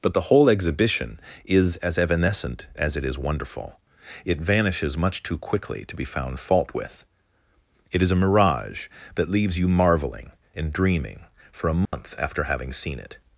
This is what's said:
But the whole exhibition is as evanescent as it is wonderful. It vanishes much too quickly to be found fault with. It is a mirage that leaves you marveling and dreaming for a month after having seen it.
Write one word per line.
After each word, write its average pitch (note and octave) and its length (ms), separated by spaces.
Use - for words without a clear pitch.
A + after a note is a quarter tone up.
But G2 120
the - 140
whole C#3 220
exhibition F2 680
is F#2 320
as F2 220
evanescent E2+ 760
as D2 200
it C#2 100
is C2 140
wonderful. C#2 600
It F2 140
vanishes F2 580
much F#2 260
too E2 140
quickly G1+ 480
to - 120
be - 80
found C2 340
fault - 340
with. - 320
It F2+ 100
is F#2 100
a F#2 60
mirage F2+ 680
that E2 140
leaves F#2+ 300
you F#2 80
marveling E2+ 640
and D#2 160
dreaming E2 540
for - 180
a D#2+ 60
month - 440
after D2 260
having C2 260
seen C2 280
it. - 200